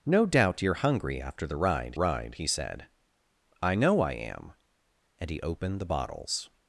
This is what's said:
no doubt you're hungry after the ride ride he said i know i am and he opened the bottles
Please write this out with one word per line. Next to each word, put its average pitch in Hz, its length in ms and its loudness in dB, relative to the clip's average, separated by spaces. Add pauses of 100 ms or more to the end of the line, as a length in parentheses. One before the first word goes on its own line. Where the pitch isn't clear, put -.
no 196 200 4
doubt 117 380 4
you're 95 220 0
hungry 69 360 0
after 67 240 -6
the 73 120 -8
ride 71 380 0
ride 65 400 0
he 80 140 -4
said 50 400 -6 (760)
i - 140 2
know 165 240 4
i 78 120 2
am 55 420 -10 (640)
and 80 120 -6
he 78 120 -4
opened 95 380 -4
the 87 120 -4
bottles - 580 -4 (180)